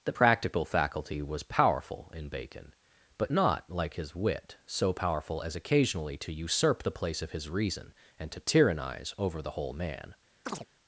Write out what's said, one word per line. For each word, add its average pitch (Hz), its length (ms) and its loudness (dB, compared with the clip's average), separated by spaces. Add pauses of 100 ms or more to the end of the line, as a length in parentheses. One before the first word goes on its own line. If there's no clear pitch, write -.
The 90 80 0
practical 113 520 4
faculty 76 580 0
was 73 220 -4
powerful - 680 2
in 78 160 -8
Bacon; - 440 -10 (440)
but - 120 0
not, 151 400 2
like 85 260 -2
his 78 200 -8
wit, 92 400 -2 (100)
so - 280 0
powerful 80 480 -2
as 82 140 -6
occasionally 82 640 2
to - 140 -8
usurp 82 520 0
the - 140 -4
place 85 240 -4
of 78 100 -6
his 76 180 -6
reason 98 440 -2 (240)
and 78 140 -8
to - 80 -12
tyrannize 80 760 2
over 82 240 -2
the 73 100 -6
whole 67 220 -4
man. 73 420 -8 (720)